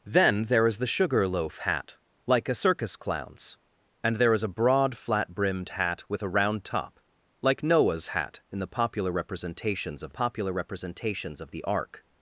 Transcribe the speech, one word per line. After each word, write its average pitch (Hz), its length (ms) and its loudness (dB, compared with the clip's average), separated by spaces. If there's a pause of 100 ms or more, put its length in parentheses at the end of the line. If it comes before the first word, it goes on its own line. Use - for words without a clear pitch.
Then 113 420 4
there 113 200 4
is 113 140 2
the 120 80 -2
sugar 123 400 2
loaf 87 320 -2
hat, - 380 -4 (280)
like 123 240 2
a 127 60 0
circus - 400 0
clown's, - 600 -6 (460)
and 113 120 2
there 117 180 6
is 104 80 2
a 98 140 -4
broad, 127 420 2
flat 104 380 -2
brimmed 95 340 -2
hat 87 400 -2
with 101 140 -4
a 98 60 -2
round 101 340 0
top, - 360 -6 (440)
like 135 180 2
Noah's 127 460 4
hat - 340 -4 (100)
in 98 60 -6
the 95 160 -4
popular 104 380 0
representations 87 920 -4
of 82 140 -12
popular 113 360 -2
representations 90 880 -6
of 78 140 -12
the 80 120 -10
Ark. 95 400 -4 (180)